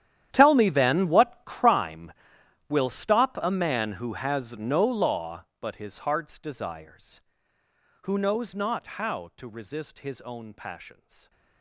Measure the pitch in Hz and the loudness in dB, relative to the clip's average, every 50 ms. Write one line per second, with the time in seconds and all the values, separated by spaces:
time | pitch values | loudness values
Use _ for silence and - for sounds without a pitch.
0 | _ _ _ _ _ _ - - 277 302 302 262 220 190 139 139 127 123 139 180 | _ _ _ _ _ _ 6 8 8 8 10 6 4 4 4 4 4 4 4 2
1 | 196 165 156 196 262 - - _ _ - - - - 240 196 135 95 80 80 80 | 0 4 6 6 6 4 0 _ _ -16 -6 4 4 6 6 6 0 -4 -8 -14
2 | 85 82 - _ _ _ _ _ _ _ _ _ _ _ 147 147 131 127 - - | -16 -16 -18 _ _ _ _ _ _ _ _ _ _ _ 0 0 0 0 -4 -8
3 | - - 208 220 262 262 _ - - 180 196 185 180 160 131 120 110 107 101 90 | 0 2 4 4 4 2 _ -4 -4 -2 0 0 0 0 0 0 -2 -4 -4 -6
4 | 120 120 98 - 127 139 143 139 123 113 117 107 107 117 139 165 202 254 247 214 | -6 -6 -6 -4 -4 -2 -2 -4 -4 -8 -10 -8 -4 0 2 2 2 2 2 0
5 | 185 135 104 87 82 80 85 87 - _ _ _ - 110 - - 107 101 - - | 0 0 0 -2 -4 -6 -10 -12 -16 _ _ _ -10 -10 -8 -8 -12 -12 -12 -8
6 | - 143 147 160 156 - - - - 156 131 - 107 87 82 80 80 78 - _ | -4 -2 -2 -2 -4 -8 -16 -12 -10 -10 -8 -6 -6 -8 -8 -10 -16 -20 -20 _
7 | - - - - _ _ _ _ _ _ _ _ _ _ _ _ _ _ _ _ | -20 -20 -20 -20 _ _ _ _ _ _ _ _ _ _ _ _ _ _ _ _
8 | - 185 196 202 196 196 208 233 240 190 - 202 202 220 240 - _ - - - | -6 -4 -2 0 0 0 0 -2 -4 -6 -6 -4 -4 -4 -4 -6 _ -12 -10 -6
9 | 208 220 165 101 85 85 _ - 131 120 104 117 107 - 143 156 151 - - - | -6 -4 -4 -6 -8 -12 _ -16 -16 -12 -12 -12 -12 -8 -8 -10 -10 -10 -16 -12
10 | - 139 131 - - 120 120 117 113 110 107 - - 95 87 85 - - - _ | -10 -10 -10 -10 -12 -12 -12 -10 -12 -14 -16 -12 -12 -12 -12 -12 -16 -20 -20 _
11 | _ _ - - - _ _ _ _ _ _ _ | _ _ -20 -20 -20 _ _ _ _ _ _ _